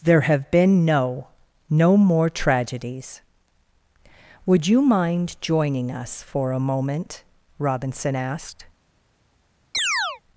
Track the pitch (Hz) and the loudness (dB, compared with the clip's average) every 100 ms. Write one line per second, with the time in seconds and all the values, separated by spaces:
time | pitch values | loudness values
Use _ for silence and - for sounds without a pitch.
0 | 156 165 135 147 139 170 185 190 160 151 | 4 4 4 0 2 4 4 4 2 2
1 | 127 127 - _ _ _ _ 156 170 202 | 0 -6 -14 _ _ _ _ 2 4 6
2 | 196 165 165 - 156 127 123 123 123 131 | 4 4 0 0 0 0 -2 -8 -10 -12
3 | - - _ _ _ _ _ _ _ _ | -16 -20 _ _ _ _ _ _ _ _
4 | - - - - - 185 156 240 285 202 | -20 -20 -20 -10 0 0 4 2 4 2
5 | 170 175 175 - - 160 147 135 123 127 | 0 -2 -4 -8 -4 -2 0 -4 -6 -8
6 | 117 - - 139 131 131 135 135 135 147 | -12 -14 -8 -6 -4 -2 -2 -2 -4 -6
7 | - - _ _ _ - 143 131 131 - | -8 -16 _ _ _ -6 -6 -4 -8 -8
8 | 143 135 127 151 - - - _ _ _ | -6 -4 -6 -10 -14 -20 -20 _ _ _
9 | _ _ _ _ _ _ _ - 1077 1047 | _ _ _ _ _ _ _ 0 0 -4
10 | 740 403 _ | -6 -8 _